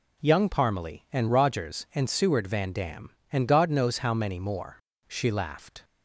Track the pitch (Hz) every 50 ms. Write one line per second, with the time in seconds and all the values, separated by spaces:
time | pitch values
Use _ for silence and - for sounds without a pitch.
0 | _ _ _ _ 147 147 156 180 208 190 - - 131 113 101 92 82 80 - -
1 | _ _ - 131 117 110 120 127 139 139 - 104 85 76 76 - - _ - 147
2 | 135 123 - - 196 190 156 120 98 92 110 104 98 95 90 - 92 - - -
3 | - - _ _ _ _ - 135 127 113 143 151 175 170 147 139 127 120 117 -
4 | - 120 113 113 107 101 92 87 92 101 101 90 - - - - _ _ _ _
5 | _ _ - - - 120 104 104 90 78 71 - - - _ - _ _ _ _